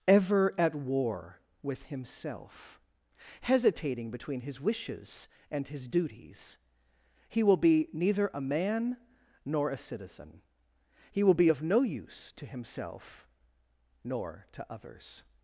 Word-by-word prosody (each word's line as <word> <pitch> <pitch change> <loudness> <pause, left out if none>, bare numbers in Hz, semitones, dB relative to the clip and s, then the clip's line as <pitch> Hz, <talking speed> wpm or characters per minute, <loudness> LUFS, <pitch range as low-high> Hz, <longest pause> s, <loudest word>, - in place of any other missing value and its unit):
Ever 195 0 +7
at 165 -2 +4
war 120 - -3 0.2
with 140 -2 -5
himself, 130 -5 -10 0.6
hesitating 150 - +2
between 125 +3 -6
his 135 0 -9
wishes 220 +9 -4 0.2
and 140 -2 -3
his 140 -3 -9
duties, 165 +4 -3 0.7
he 225 +1 +2
will 200 -3 +7
be 320 -1 +6
neither 200 +3 +2
a 140 - -5
man 210 - 0 0.5
nor 145 +1 0
a 135 - -4
citizen. 85 - -12 0.7
He 200 - +1
will 190 -3 +8
be 170 0 +7
of 155 -3 +4
no 195 +10 +4
use 255 - -5
to 145 - -11
himself 125 -5 -10 0.7
nor - - -6
to - - -10
others. - - -14
150 Hz, 125 wpm, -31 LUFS, 130-200 Hz, 0.7 s, will